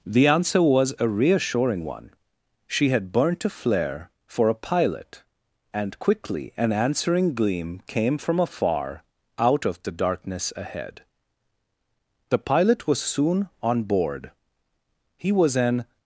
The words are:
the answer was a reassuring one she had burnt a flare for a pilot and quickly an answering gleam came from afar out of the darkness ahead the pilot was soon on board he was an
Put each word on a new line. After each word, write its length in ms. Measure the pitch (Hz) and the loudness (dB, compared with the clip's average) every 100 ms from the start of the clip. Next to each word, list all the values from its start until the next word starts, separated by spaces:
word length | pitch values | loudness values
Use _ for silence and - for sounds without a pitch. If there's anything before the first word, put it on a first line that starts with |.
the 220 | - 113 143 | 2 4 6
answer 340 | 160 180 190 | 4 2 2
was 340 | 165 131 131 - | 4 4 2 0
a 80 | 117 | -2
reassuring 760 | 104 143 190 - 120 127 95 | 2 2 2 0 0 0 -2
one 280 | 80 55 58 _ _ _ _ _ _ | -6 -10 -14 _ _ _ _ _ _
she 220 | - 143 | -2 0
had 220 | 123 95 | 0 0
burnt 340 | 113 151 175 | 0 2 0
a 40 | 208 | -4
flare 600 | - 123 98 73 71 87 _ | -2 0 0 0 -6 -12 _
for 240 | _ - 110 | _ 0 0
a 60 | |
pilot 680 | 113 - 180 135 78 - - _ _ _ _ _ | 0 -2 0 0 -2 -12 -20 _ _ _ _ _
and 260 | 104 104 - | -6 -6 -2
quickly 540 | - 214 - 85 65 - | 0 0 -2 -6 -6 -2
an 140 | 117 | 0
answering 640 | 104 123 147 - 175 185 | 0 0 -2 -2 0 0
gleam 460 | 120 107 90 82 90 | 0 0 0 -6 -10
came 320 | - 117 113 147 | -6 -2 0 -2
from 220 | - 170 | -2 -2
afar 640 | 175 - 90 78 67 76 _ _ _ - | -2 -2 -2 0 -4 -10 _ _ _ 0
out 280 | 120 143 | 2 2
of 160 | 104 85 | 0 -4
the 80 | - | -8
darkness 600 | 85 92 92 - 92 - | -2 -2 -2 -6 -6 -6
ahead 460 | - 98 85 53 - _ _ _ _ _ _ _ _ _ _ _ _ _ | -8 -10 -10 -10 -14 _ _ _ _ _ _ _ _ _ _ _ _ _
the 100 | 120 | -2
pilot 480 | - 143 202 233 - | 2 2 4 2 0
was 140 | 139 | -2
soon 480 | - - 151 185 196 _ | -2 0 0 0 -4 _
on 220 | 117 120 | -2 -2
board 480 | 104 98 80 69 65 _ _ _ _ _ _ _ _ _ | 0 0 0 -4 -12 _ _ _ _ _ _ _ _ _
he 140 | 185 | -2
was 240 | 202 160 | 2 2
an 300 | 127 120 123 117 _ | 4 2 0 -6 _